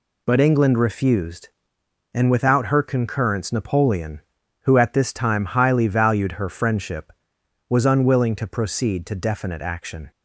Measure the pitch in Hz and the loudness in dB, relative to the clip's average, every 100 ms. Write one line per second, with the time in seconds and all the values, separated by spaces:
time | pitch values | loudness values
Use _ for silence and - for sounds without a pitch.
0 | _ _ - 123 151 147 139 117 117 - | _ _ 0 2 4 4 4 4 2 0
1 | 131 113 85 85 - _ _ _ _ _ | 0 0 -2 -12 -20 _ _ _ _ _
2 | _ 117 127 123 135 135 104 147 143 131 | _ 0 2 2 2 0 2 -2 0 -4
3 | 117 - 120 101 - 117 - 143 139 95 | -4 -2 -2 -2 -4 -6 -2 0 2 0
4 | 78 78 _ _ _ _ - 127 120 139 | -4 -12 _ _ _ _ 2 4 4 0
5 | 131 - 123 107 92 123 127 127 113 107 | -2 -4 -2 -2 -2 0 2 2 0 2
6 | 110 107 98 90 95 - 117 110 - 78 | 2 2 -2 -4 -8 -4 -2 -2 -4 -10
7 | - _ _ _ _ _ _ 123 131 135 | -12 _ _ _ _ _ _ 0 2 2
8 | 127 127 120 107 107 - 107 - 120 92 | 4 2 2 -2 -6 -4 -6 -2 -2 -2
9 | 85 98 110 104 95 80 82 85 - 82 | -6 -6 -4 -4 -6 -6 -8 -8 -10 -14
10 | 73 _ | -14 _